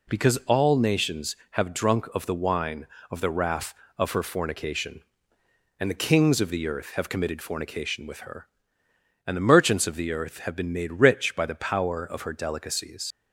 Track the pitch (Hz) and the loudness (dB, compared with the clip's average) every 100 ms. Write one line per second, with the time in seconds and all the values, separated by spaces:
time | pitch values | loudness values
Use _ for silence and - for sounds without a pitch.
0 | _ 107 135 123 - 139 147 143 110 101 | _ 2 2 2 2 4 6 6 4 2
1 | - 80 73 - _ - 92 85 110 113 | -2 -4 -8 -10 _ -2 -2 2 2 2
2 | - 95 - 90 92 90 80 76 73 - | 0 -6 -2 0 2 0 -2 -6 -14 -20
3 | - 85 90 82 85 82 - - - - | -12 -4 -2 0 0 0 -4 -14 -20 -4
4 | 92 92 - 92 80 76 78 76 - - | -2 0 -2 -4 -4 -4 -6 -6 -8 -12
5 | _ _ _ _ _ _ _ _ 98 92 | _ _ _ _ _ _ _ _ -4 -2
6 | - 160 156 127 92 87 78 71 - - | 4 6 6 4 0 -2 -4 -6 -6 -8
7 | 87 98 87 80 - 82 78 - 73 - | -4 -2 -2 -4 -6 -6 -6 -8 -8 -8
8 | 78 71 - - - _ _ _ _ _ | -10 -14 -14 -16 -18 _ _ _ _ _
9 | _ _ - 90 101 160 165 98 - 80 | _ _ -6 -2 6 6 6 0 0 -2
10 | 82 80 80 - - 87 87 87 85 85 | -4 -4 -6 -8 -8 -6 -4 -4 -6 6
11 | 131 - - - 80 78 - 98 90 85 | 6 6 -4 -2 -4 -4 -2 0 0 -4
12 | 85 - 82 80 82 78 - - - - | -6 -8 -8 -6 -4 -6 -6 -6 -8 -12
13 | - - _ | -12 -12 _